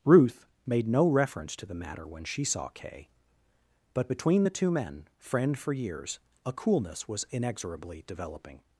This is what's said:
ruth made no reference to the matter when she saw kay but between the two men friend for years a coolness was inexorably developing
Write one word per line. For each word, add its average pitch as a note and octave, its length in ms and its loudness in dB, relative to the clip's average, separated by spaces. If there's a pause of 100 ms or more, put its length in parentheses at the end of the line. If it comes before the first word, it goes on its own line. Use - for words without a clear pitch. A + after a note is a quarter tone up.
ruth C#3+ 440 8 (180)
made A#2+ 220 0
no C3+ 200 4
reference C3+ 480 -2
to - 100 -14
the G2 80 -12
matter D#2+ 340 -10
when E2 160 -12
she C#3+ 220 -6
saw C#2 240 -4
kay - 400 -16 (840)
but B2+ 160 -2
between E3+ 360 2
the F#3+ 80 4
two F#3 200 0
men D#2 380 -4 (100)
friend C3+ 400 -2
for - 140 -6
years F2+ 480 -6 (240)
a B2+ 80 -6
coolness B2+ 560 -2
was G#2 220 -8
inexorably F2 760 -6
developing D#2 540 -12 (200)